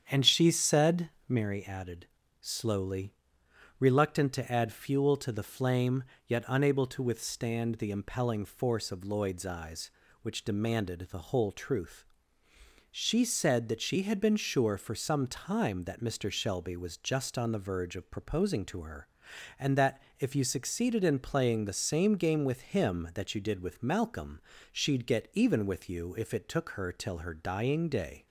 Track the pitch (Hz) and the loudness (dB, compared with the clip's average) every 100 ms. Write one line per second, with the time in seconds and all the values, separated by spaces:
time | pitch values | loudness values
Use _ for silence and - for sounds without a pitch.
0 | - 139 127 - 170 160 - 151 156 175 | 0 4 4 8 6 6 4 6 6 4
1 | 165 _ - 123 104 101 95 95 90 87 | -4 _ 0 0 2 -4 -6 -8 -8 -12
2 | - _ _ _ - - 113 101 95 95 | -16 _ _ _ -10 -2 0 0 0 -4
3 | 98 _ _ _ _ - - _ 131 127 | -6 _ _ _ _ -20 -20 _ 6 6
4 | 151 - 139 131 120 120 113 - - 139 | 4 4 2 0 0 0 0 -4 -2 2
5 | 143 139 - 110 - - 127 127 123 131 | 4 2 0 -6 -8 -2 2 4 2 0
6 | 131 - _ 117 113 131 143 139 127 - | -4 -18 _ -2 0 2 4 2 0 -2
7 | 123 113 - - 120 117 117 110 107 101 | -2 -2 -6 -4 -2 0 -2 -2 -2 -4
8 | - 127 120 107 98 - 127 113 - 90 | -4 -2 0 0 -6 -4 -2 0 -2 -8
9 | 98 104 101 87 92 85 80 80 - _ | -4 0 0 -2 -6 -8 -10 -10 -12 _
10 | _ _ 113 - - 104 113 113 92 87 | _ _ -8 -6 -4 -2 0 0 -2 -8
11 | 92 90 - 131 104 - - 120 82 - | -10 -12 -2 0 0 -2 -4 -4 -4 -14
12 | - _ _ _ _ _ - - _ - | -20 _ _ _ _ _ -20 -20 _ -4
13 | - 226 247 - 165 123 117 113 - - | 0 2 2 2 4 2 2 -4 0 -2
14 | 196 208 214 214 - 147 113 98 - 107 | 0 2 2 2 2 2 2 0 -4 -6
15 | - 151 127 - - 214 160 92 87 - | -2 0 0 -6 -4 -2 0 -2 -6 -6
16 | 117 - 104 - 120 90 87 87 87 - | -6 -4 -4 -2 -2 -2 -4 -6 -8 -8
17 | - 135 - - 117 110 98 92 90 90 | -4 -4 -2 -4 -2 -2 -2 -4 -4 -8
18 | - - - 147 202 139 90 92 78 73 | -10 -14 -4 0 0 0 -4 -8 -10 -14
19 | - _ - - - - 139 139 135 - | -18 _ -20 -18 -18 -4 2 4 4 0
20 | - _ 131 139 127 135 - - 240 226 | -20 _ -2 0 0 -2 -4 -2 0 4
21 | 180 139 - 139 127 110 104 - - 151 | 2 2 0 2 2 2 0 -2 -2 2
22 | 202 196 165 156 139 123 - 196 131 87 | 4 4 2 2 0 -2 -2 2 2 0
23 | 82 85 - 110 101 95 90 - 123 196 | -4 -6 -4 -4 -2 -2 -4 -4 -2 0
24 | 233 - 73 76 - - - - - 135 | 0 -4 -10 -12 -18 -20 -12 -4 0 0
25 | 117 113 - 196 240 135 98 90 - 87 | 2 0 0 0 2 4 2 -2 -6 -6
26 | 85 101 110 110 - 160 165 - 92 - | -6 -6 -4 -6 -2 -4 -4 -6 -6 -4
27 | - 85 87 80 95 95 123 151 170 127 | -6 -6 -8 -6 -4 -2 0 0 0 -2
28 | 73 - _ | -4 -10 _